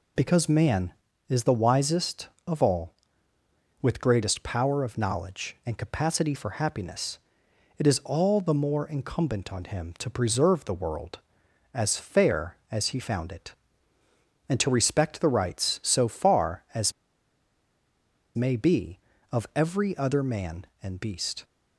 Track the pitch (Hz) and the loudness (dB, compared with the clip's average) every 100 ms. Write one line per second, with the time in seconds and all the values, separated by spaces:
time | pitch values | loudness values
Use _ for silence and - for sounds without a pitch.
0 | _ - 131 175 - 151 160 98 90 _ | _ -2 2 2 4 4 4 2 -2 _
1 | _ _ _ 127 127 120 117 135 139 170 | _ _ _ 2 4 4 4 4 2 0
2 | - - - _ - 160 120 87 82 _ | -2 -8 -18 _ -8 2 2 2 -4 _
3 | _ _ _ _ _ _ _ _ 127 - | _ _ _ _ _ _ _ _ -2 0
4 | 127 120 104 - - 120 135 143 127 113 | 2 2 2 -4 -4 -2 0 0 -4 -2
5 | 101 87 90 - - - - 107 - - | -2 -2 -8 -12 -12 -10 -10 -8 -8 -4
6 | 156 - 160 139 - - 151 123 90 - | -2 0 -4 -4 -8 -4 -4 -4 -10 -8
7 | - - _ _ _ _ _ _ 143 131 | -10 -12 _ _ _ _ _ _ 2 2
8 | - 143 190 208 175 147 143 147 147 147 | 0 2 2 2 2 0 0 -2 -4 -6
9 | - - 160 107 - 95 85 98 82 - | -4 -2 0 -2 -6 -10 -6 -6 -6 -8
10 | 123 - 120 117 170 180 - 92 82 78 | -8 0 0 4 4 4 -2 -4 -4 -6
11 | - - _ _ _ _ _ 123 104 - | -10 -16 _ _ _ _ _ -4 -2 -2
12 | - 202 180 80 80 - _ 107 - 131 | 2 4 4 2 -4 -12 _ -4 -4 -4
13 | - 95 80 82 - - _ _ _ _ | -4 -4 -6 -12 -16 -20 _ _ _ _
14 | _ _ _ _ - 135 - 123 - - | _ _ _ _ -4 -2 2 2 2 2
15 | 156 - 165 120 90 - - - - - | 0 0 2 2 0 -2 -4 -4 0 2
16 | 120 - 196 156 82 87 _ 113 107 - | 0 2 2 4 0 -4 _ -4 -4 -4
17 | _ _ _ _ _ _ _ _ _ _ | _ _ _ _ _ _ _ _ _ _
18 | _ _ _ 120 127 120 160 151 82 90 | _ _ _ -2 0 2 2 2 -2 -14
19 | _ _ _ 123 - - 160 190 202 - | _ _ _ -4 -2 0 0 0 -2 -2
20 | 135 143 135 110 90 85 - _ 98 92 | 0 0 0 -2 -4 -8 -14 _ -10 -6
21 | - 87 - - - _ _ | -8 -6 -8 -10 -16 _ _